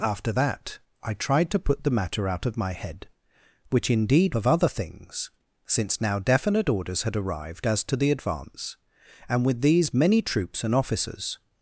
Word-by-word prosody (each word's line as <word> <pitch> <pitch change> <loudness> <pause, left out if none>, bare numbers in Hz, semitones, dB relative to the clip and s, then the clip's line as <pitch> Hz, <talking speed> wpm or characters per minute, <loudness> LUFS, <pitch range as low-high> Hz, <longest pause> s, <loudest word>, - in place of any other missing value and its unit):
After 105 +1 -2
that 130 +1 -2 0.2
I 110 - -4
tried 145 - +1
to 200 - +1
put 145 -4 -2
the 145 - +1
matter 100 -3 -2
out 90 -1 -4
of 120 -3 -3
my 95 -5 -3
head, 85 - -11 0.6
which 125 -1 +1
indeed 125 - +3
of 115 - -2
other - - +4
things, - - -6 0.3
since 110 -2 +3
now 100 -3 -1
definite 180 - +2
orders 90 -6 +2
had 115 -2 -4
arrived 90 +1 -6
as 110 -1 +4
to 135 - -1
the 140 +2 +2
advance, 80 - -4 0.5
and 125 0 +1
with 125 -3 0
these 155 0 +4
many 190 - +4
troops 105 0 -2
and 115 +2 0
officers. 135 0 +1
120 Hz, 175 wpm, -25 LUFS, 100-140 Hz, 0.6 s, other